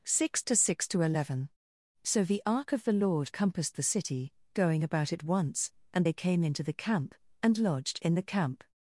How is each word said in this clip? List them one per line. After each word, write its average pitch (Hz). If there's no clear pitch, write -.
Six -
to 247
six -
to 180
eleven 147
So 214
the 196
ark 240
of 269
the 220
LORD 190
compassed 180
the 143
city, 135
going 160
about 156
it 160
once: 175
and 175
they 165
came 175
into 156
the 151
camp, 190
and 226
lodged 170
in 170
the 185
camp. 156